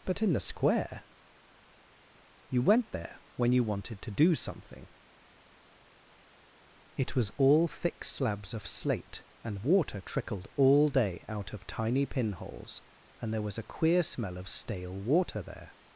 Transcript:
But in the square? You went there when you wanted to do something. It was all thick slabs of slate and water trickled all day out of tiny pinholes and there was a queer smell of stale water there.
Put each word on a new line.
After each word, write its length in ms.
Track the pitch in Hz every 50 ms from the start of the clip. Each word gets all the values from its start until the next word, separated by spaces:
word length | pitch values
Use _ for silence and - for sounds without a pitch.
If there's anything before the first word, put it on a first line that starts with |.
| -
But 160 | - 180 -
in 120 | 220 202 147
the 60 | 101
square? 640 | - - - - 127 151 226 214 - - - - - - - - - - - - - - - - - - - - - - - - - - - - - - - - -
You 140 | - 127 123
went 300 | 123 165 214 247 240 -
there 280 | - 85 85 - - - - - -
when 160 | - 120 120
you 120 | 123 127 120
wanted 380 | 107 104 98 - - 113 -
to 100 | - -
do 240 | 98 - 151 185 165
something. 540 | - - - 87 - - - - 67 - - - - - - - - - - - - - - - - - - - - - - - - - - - - - - - - - - - - - - - - - - -
It 200 | - 135 - -
was 160 | 131 113 - -
all 300 | - 135 135 147 160 170
thick 360 | 160 - - - 170 - - -
slabs 500 | - - - 143 110 104 104 104 - -
of 140 | 107 -
slate 560 | - - - - 143 127 90 - - - - - - - - -
and 220 | 117 104 98 104
water 360 | 131 180 196 139 - - 98
trickled 460 | - - - - - - 110 92 92 - -
all 340 | - 135 131 139 143 151 147
day 340 | 127 135 113 98 87 92 -
out 260 | - 107 104 98 - -
of 140 | 101 -
tiny 380 | - - - 113 113 123 135 143
pinholes 760 | 135 - 135 123 107 95 - 92 - - 58 - - - - - - - - - - - -
and 120 | - 110 110
there 80 | 110
was 160 | 107 104 -
a 140 | - 107 -
queer 320 | - - 165 160 170 180 165
smell 340 | - - - 110 92 90
of 120 | 90 92 -
stale 500 | - - - - 107 92 92 90 92 98
water 400 | 98 110 143 175 180 - - 107
there. 340 | 82 - 80 82 82 - - - - - -